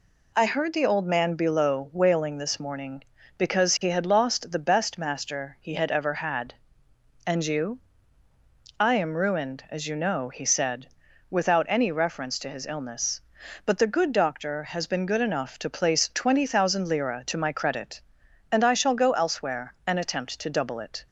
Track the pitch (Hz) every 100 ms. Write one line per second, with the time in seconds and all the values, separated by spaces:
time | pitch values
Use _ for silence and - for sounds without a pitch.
0 | _ _ _ - 220 262 330 320 262 202
1 | 180 170 170 165 165 156 147 135 135 165
2 | 185 170 151 147 143 - 143 139 135 131
3 | - _ - - 185 190 180 - 185 175
4 | 175 202 240 - - 165 147 202 220 -
5 | 156 143 - 143 139 - - 156 160 151
6 | 147 147 160 131 123 - _ _ _ _
7 | _ _ - 170 156 151 170 254 _ _
8 | _ _ _ _ _ _ - _ 214 247
9 | 160 160 196 180 135 135 - 156 151 151
10 | 175 170 123 - 135 - 135 123 - -
11 | _ - _ 180 175 170 - 220 226 156
12 | 165 - 127 - 139 139 131 151 127 117
13 | - - _ - - - - 196 220 320
14 | 349 220 160 - 151 147 151 175 160 185
15 | 185 220 240 151 131 - 160 - 170 160
16 | - - 254 269 269 214 190 196 175 156
17 | 135 123 127 165 156 147 151 123 107 -
18 | - _ - - _ 220 233 247 277 247
19 | 254 - 165 - 139 123 123 _ - 180
20 | 170 139 123 - 160 147 123 117 107 -
21 | -